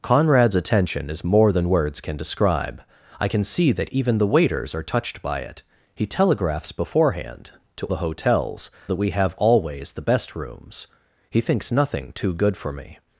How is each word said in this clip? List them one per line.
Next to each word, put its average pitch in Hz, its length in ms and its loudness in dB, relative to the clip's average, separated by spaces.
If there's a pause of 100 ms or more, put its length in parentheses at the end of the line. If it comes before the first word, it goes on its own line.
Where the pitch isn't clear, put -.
Conrad's 127 540 4
attention 90 540 0
is 78 140 -6
more 104 280 4
than 87 180 2
words 78 320 0
can 76 160 -6
describe. 76 640 -2 (380)
I 104 80 0
can 101 180 0
see 160 280 2
that 87 200 -2
even 120 260 0
the 101 80 4
waiters 110 480 0
are 80 80 -4
touched - 400 -4
by 71 180 -4
it. - 220 -12 (320)
He 107 120 -2
telegraphs 101 680 0
beforehand 82 800 -2 (240)
to - 120 -6
the 92 80 -2
hotels, 80 760 -2 (160)
that 92 80 -2
we 98 160 0
have 95 260 0
always 80 560 2
the - 80 -10
best 117 360 -2
rooms. - 500 -12 (420)
He 117 120 2
thinks - 320 -2
nothing 104 400 -2
too 95 200 -2
good 98 240 0
for 73 160 -8
me. 69 280 -14 (200)